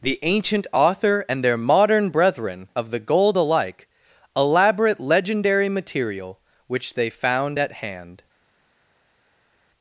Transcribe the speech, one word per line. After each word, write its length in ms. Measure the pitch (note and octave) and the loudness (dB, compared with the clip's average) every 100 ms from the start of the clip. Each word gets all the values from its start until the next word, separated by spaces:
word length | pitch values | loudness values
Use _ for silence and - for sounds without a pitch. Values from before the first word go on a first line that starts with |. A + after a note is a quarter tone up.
The 160 | B2+ C3+ | -4 -4
ancient 420 | D#3+ G#3 - G#3 - | -2 0 0 -2 -2
author 540 | C3 D#3 F#3+ G#3 G3+ G3 | 2 2 2 0 0 -4
and 160 | C3+ | -2
their 140 | B2+ A#2 | 0 0
modern 540 | A#2+ E3 G#3 G#3+ G3+ | 2 4 4 2 2
brethren 580 | D3+ F#3 D3 G#2+ F2+ F#2 B2+ | 2 0 0 -8 -8 -8 -8
of 140 | A2+ | -6
the 100 | A#2 | -8
gold 360 | G#2+ E3 G3+ | 0 2 4
alike 540 | F#3 D3+ D#3+ F#2+ - _ _ _ _ _ | 2 2 0 -2 -10 _ _ _ _ _
elaborate 680 | C#3+ C#3+ E3 G3+ G3+ A3 G#3 | 0 2 4 4 4 0 0
legendary 680 | C3 E3+ F#3 G#3+ G3+ G3 G3 | 0 0 2 -2 0 0 0
material 720 | G3 F3+ C#3 A2+ G2 F#2 F#2+ _ _ _ | -4 -4 -4 -4 -6 -12 -16 _ _ _
which 260 | B2 - | -4 -4
they 160 | - A#2 | -2 -4
found 500 | - B2+ B2+ C#3+ D3 | -2 -2 0 -2 -2
at 140 | C#3+ | -4
hand. 520 | - A2 F#2 F2 F2+ _ _ _ _ _ _ _ _ _ _ _ _ _ _ _ _ | -6 -10 -10 -16 -20 _ _ _ _ _ _ _ _ _ _ _ _ _ _ _ _